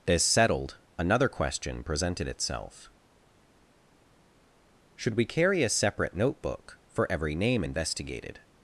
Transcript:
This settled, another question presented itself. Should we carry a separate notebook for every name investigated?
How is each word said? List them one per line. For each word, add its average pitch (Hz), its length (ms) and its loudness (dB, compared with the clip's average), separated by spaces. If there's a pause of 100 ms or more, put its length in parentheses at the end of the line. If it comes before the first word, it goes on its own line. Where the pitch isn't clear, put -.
This 87 160 4
settled, 85 560 2 (180)
another 110 320 2
question 67 540 -4
presented 82 440 -2
itself. - 640 -8 (2000)
Should 110 220 -2
we 117 80 4
carry 175 380 2
a 110 60 2
separate - 440 0
notebook - 760 -2
for - 240 0
every 78 220 0
name 107 300 2
investigated? 69 800 -6 (220)